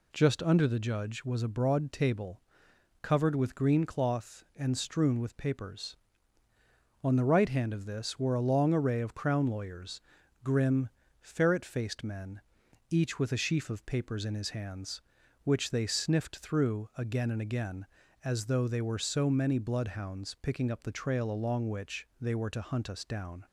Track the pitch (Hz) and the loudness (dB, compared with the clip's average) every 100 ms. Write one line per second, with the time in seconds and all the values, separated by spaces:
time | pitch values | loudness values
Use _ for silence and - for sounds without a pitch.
0 | _ - 151 - 165 170 143 113 113 107 | _ 4 4 4 4 4 4 2 -2 -2
1 | 107 113 127 120 117 110 131 143 147 - | -4 -6 -4 -2 -2 2 2 2 0 0
2 | 139 107 98 90 _ _ _ _ _ _ | 0 0 -6 -10 _ _ _ _ _ _
3 | - 151 156 143 127 - 135 151 160 - | 0 2 4 2 0 2 4 4 2 0
4 | 127 120 - - _ - 135 127 - 165 | 0 0 -6 -20 _ -4 0 0 -2 2
5 | 151 120 120 - 143 135 98 101 - - | 2 2 -2 -4 -6 -4 -8 -10 -12 -14
6 | _ _ _ _ _ _ _ _ _ _ | _ _ _ _ _ _ _ _ _ _
7 | 135 127 123 170 208 131 113 107 98 107 | 0 2 6 4 4 2 -2 -4 -6 -6
8 | - - 131 123 123 135 147 165 135 117 | -8 -2 0 2 4 4 4 4 2 0
9 | 117 - 147 143 135 107 98 90 92 - | -2 -2 0 2 2 0 -6 -10 -12 -14
10 | _ _ _ _ 127 135 131 131 127 _ | _ _ _ _ 0 2 4 2 0 _
11 | _ _ - - 165 180 - 131 110 - | _ _ -14 2 4 4 -2 -4 -4 -6
12 | 107 98 95 101 _ _ _ _ _ 165 | -8 -8 -10 -12 _ _ _ _ _ 0
13 | 165 - 135 123 - 160 - 110 - 127 | 2 0 -2 0 0 -2 -2 -8 -4 -4
14 | 117 107 107 107 101 107 101 95 95 - | -2 -4 -4 -4 -4 -6 -8 -8 -10 -12
15 | _ _ _ _ - 139 - 120 110 - | _ _ _ _ 0 0 2 0 0 -2
16 | - 160 - - - 151 131 107 107 - | 2 0 0 -14 -2 2 2 0 -6 -8
17 | 120 123 120 110 107 120 104 92 98 _ | -4 -2 0 -2 -2 -2 -4 -6 -12 _
18 | _ _ 135 120 104 131 120 117 113 113 | _ _ -4 -4 0 0 2 0 -2 -2
19 | - 147 143 135 135 131 110 123 120 110 | -2 0 2 2 2 0 0 -2 -2 -6
20 | 98 95 98 - - 131 123 113 - - | -8 -8 -10 -6 -6 -2 -2 -2 -6 -6
21 | - 127 113 107 113 120 113 104 98 - | -2 0 0 -2 0 0 0 -4 -6 -12
22 | - _ 117 113 113 117 - 127 110 92 | -14 _ -2 -2 -2 -4 -4 -4 -4 -8
23 | - 110 90 90 - | -8 -8 -8 -12 -16